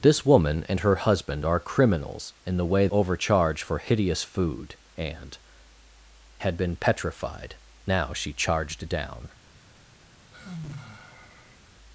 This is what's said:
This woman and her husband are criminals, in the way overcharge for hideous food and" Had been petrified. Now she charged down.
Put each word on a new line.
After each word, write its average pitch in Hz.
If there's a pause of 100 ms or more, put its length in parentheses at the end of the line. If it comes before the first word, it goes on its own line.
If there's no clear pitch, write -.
This 151
woman 82
and 95
her 101
husband 78
are 85
criminals, - (100)
in 92
the 90
way 95
overcharge 90
for 80
hideous 98
food 78 (200)
and" 78 (1000)
Had 90
been 87
petrified. - (320)
Now 92
she 78
charged 80
down. - (2750)